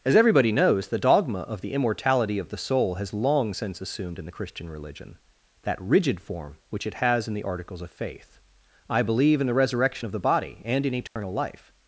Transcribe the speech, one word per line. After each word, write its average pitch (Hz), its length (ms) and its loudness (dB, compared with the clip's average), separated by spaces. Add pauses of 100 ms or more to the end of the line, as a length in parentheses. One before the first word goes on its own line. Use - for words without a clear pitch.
As 135 120 2
everybody 180 360 6
knows, 117 360 2
the 113 100 -2
dogma 127 440 4
of 101 200 -6
the - 120 -6
immortality 120 680 2
of 90 100 -6
the 101 80 -8
soul 117 380 0
has 98 180 -6
long 117 400 0
since 98 300 -6
assumed 87 400 -8
in 80 60 -10
the 78 60 -12
Christian 87 380 -10
religion 76 480 -12 (460)
that - 180 -4
rigid 120 400 2
form 76 380 -10 (100)
which - 180 -6
it 104 80 -4
has 120 320 0
in 110 80 -4
the 101 80 -4
articles 90 380 -6
of 85 100 -10
faith:" - 480 -10 (520)
I 120 120 2
believe 131 380 4
in 135 60 2
the 123 80 0
resurrection 127 520 2
of 104 80 -6
the 107 60 -4
body 113 460 0
and 131 200 0
in 127 120 0
eternal 107 360 -6
life." - 400 -6 (160)